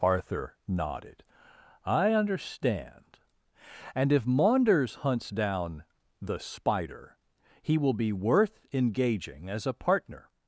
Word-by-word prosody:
Arthur 95 0 0
nodded. 90 -2 -5 0.6
"I 200 +7 +3
understand. 205 -3 -2 0.8
And 135 +2 +2
if 140 -5 +4
Maunders 170 - +4
hunts 130 -6 -2
down 90 -7 -3 0.4
The - - -5
Spider - - -4 0.4
he 155 - +1
will 140 -3 +2
be 110 -2 -1
worth 120 - +2
engaging 115 - -1
as 105 +1 -5
a - - +1
partner." - - -1
125 Hz, 110 wpm, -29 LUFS, 100-155 Hz, 0.8 s, if